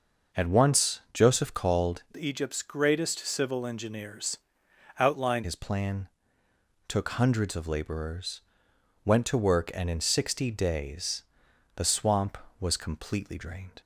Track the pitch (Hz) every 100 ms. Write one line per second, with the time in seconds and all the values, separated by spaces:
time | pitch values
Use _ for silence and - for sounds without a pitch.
0 | _ _ _ - 87 101 143 139 - -
1 | _ - 113 - 143 - 92 87 87 85
2 | _ - 151 131 135 - - 143 147 151
3 | 165 - - - 131 127 123 113 113 110
4 | 104 104 - - _ _ _ _ - -
5 | 131 135 127 120 110 - - 101 98 98
6 | 98 _ _ _ _ _ _ _ - 107
7 | - - 127 110 101 85 80 76 78 80
8 | 78 87 - - _ _ _ _ _ _
9 | - 113 117 131 101 87 85 - 87 82
10 | - - - - 131 107 90 80 69 73
11 | - - _ _ _ _ _ - 87 -
12 | 107 104 98 - - _ 90 - - 78
13 | - 104 - 85 85 87 92 -